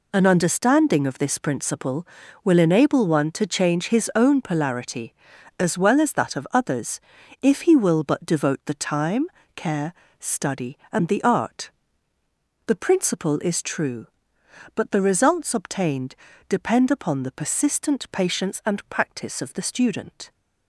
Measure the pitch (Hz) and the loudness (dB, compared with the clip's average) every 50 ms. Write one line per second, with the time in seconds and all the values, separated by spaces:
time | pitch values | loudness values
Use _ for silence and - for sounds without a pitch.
0 | _ _ - 196 185 196 185 170 175 165 - - - 247 269 311 311 285 185 147 | _ _ 0 4 4 6 6 4 4 2 0 0 2 4 4 4 4 4 2 2
1 | 139 135 127 - 143 139 - - - 156 139 123 - - 156 - - 135 131 151 | 0 -2 -2 -2 -4 -4 -4 -4 -4 -4 -4 -4 -4 -6 -6 -4 -4 -4 -4 -4
2 | - _ - - - - - _ _ 202 180 175 170 160 180 208 285 294 - 269 | -8 _ -20 -20 -20 -20 -20 _ _ 4 4 6 6 6 6 6 4 4 4 2
3 | 220 170 160 147 147 156 - - 214 180 - - 190 175 170 175 - - 233 226 | 2 2 2 2 2 0 -2 -4 -4 -4 -2 0 0 0 0 -2 -2 0 0 0
4 | - - - 220 240 269 285 269 - - 175 160 147 135 123 123 120 - - 127 | 0 0 0 2 4 4 4 2 0 -2 -2 0 0 -2 -2 -6 -8 -8 -10 -10
5 | 113 - _ _ _ _ - - - - _ - 180 170 - 175 185 202 247 294 | -10 -12 _ _ _ _ -20 -20 -20 -20 _ -2 -2 -2 0 2 4 4 4 4
6 | 311 285 - - 123 - - 143 123 - - 254 254 - 135 120 107 - - - | 2 0 0 -2 -4 -2 -4 -8 -8 0 -2 -2 0 0 -4 -4 -4 -8 -10 -12
7 | _ _ _ - - - - _ - 269 277 - - 349 330 269 208 180 165 156 | _ _ _ -20 -20 -20 -14 _ 2 2 2 4 4 6 6 6 6 4 2 2
8 | 151 - 151 - 170 - 175 147 - 143 135 - _ - 147 _ - - 151 147 | 2 0 -2 -4 0 -2 0 2 2 0 0 -2 _ -8 -8 _ -6 -4 -2 -2
9 | 151 165 196 254 311 370 _ _ _ _ _ - - 160 151 147 147 165 - _ | -2 0 0 -2 -4 -4 _ _ _ _ _ -8 -6 -4 -4 -4 -6 -8 -10 _
10 | _ _ _ _ - - - - - 147 135 131 127 123 151 _ _ _ - - | _ _ _ _ -8 -8 -6 -4 -4 -4 -4 -4 -8 -10 -10 _ _ _ -2 -2
11 | 170 160 202 - - 240 233 147 113 - _ - - - _ _ _ _ _ _ | 0 0 0 0 2 2 2 2 -2 -4 _ -14 -16 -16 _ _ _ _ _ _
12 | _ _ _ _ _ _ _ _ _ _ _ _ _ - 185 - - - 370 370 | _ _ _ _ _ _ _ _ _ _ _ _ _ -4 -4 -4 0 0 0 0
13 | - - - - - 160 147 - - 180 170 - - - - - 160 135 120 113 | 0 -4 -4 -2 -2 -2 -2 0 -2 -2 -4 -4 -6 -6 -6 -4 -4 -4 -6 -8
14 | - _ _ _ _ _ _ _ _ _ - - - - _ - 220 - - 202 | -12 _ _ _ _ _ _ _ _ _ -20 -20 -20 -10 _ -6 -4 0 0 2
15 | 190 196 190 175 262 294 349 349 - - - 214 - - - 196 185 160 139 131 | 2 2 2 4 4 2 2 2 -4 -4 -6 -6 -6 -6 -4 -2 -2 -2 -2 -2
16 | 127 131 - _ - - - _ _ _ 202 185 _ - 220 247 254 254 285 - | -6 -8 -10 _ -20 -20 -20 _ _ _ -4 -4 _ 2 2 4 4 2 0 -2
17 | - 180 143 135 127 135 _ - 151 - - - - 190 - - - 302 285 - | -2 -4 -2 -2 -4 -6 _ -8 -6 -6 -2 -2 -2 -2 -2 -2 -2 -2 -4 -4
18 | - _ - - 185 180 - - 190 190 - - _ 220 202 208 - _ - - | -4 _ -4 -2 -2 -2 -2 -4 -4 -6 -6 -4 _ -4 -4 -4 -6 _ -4 -4
19 | - _ _ - - 107 - - 151 - - 196 180 - - - 254 233 170 127 | -4 _ _ -14 -12 -10 -8 -10 -10 -8 -8 -8 -8 -8 -2 0 0 0 0 -4
20 | 90 - _ _ - - _ _ _ _ _ _ _ | -10 -12 _ _ -20 -20 _ _ _ _ _ _ _